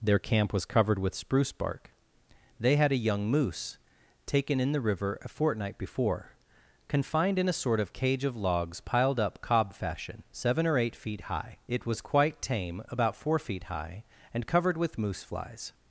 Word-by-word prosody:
Their 105 -2 +5
camp 105 -1 +2
was 100 -4 0
covered 110 -2 +4
with 95 0 -1
spruce 135 0 +1
bark. - - -6 0.7
They 125 +5 +5
had 145 -1 +5
a 125 -4 +1
young 105 -1 +1
moose, 145 +1 0 0.5
taken 140 -1 +1
in 130 +2 +2
the 150 -1 +1
river 100 -3 -1
a - - -9
fortnight 110 -11 -1
before, - - -2 0.5
confined 160 +7 +2
in 185 0 +3
a 180 - +3
sort 115 -7 +1
of 105 -4 -2
cage 130 +1 0
of 140 -3 0
logs 90 -4 -1
piled 130 +1 +2
up 105 -3 -1
cob 110 -5 +2
fashion, - - -6
seven 125 +7 +1
or 160 -4 +4
eight 115 -2 +1
feet 105 -2 -7
high. - - -6
It 125 0 -2
was 115 -2 -1
quite 145 +2 +3
tame, 95 -8 -3
about 120 -3 +1
four 155 +1 +1
feet 100 - -6
high, 85 +4 -7 0.3
and 115 -1 -3
covered 175 0 +3
with 170 -1 -1
moose 105 -5 -3
flies. - - -8
120 Hz, 185 wpm, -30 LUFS, 100-140 Hz, 0.7 s, Their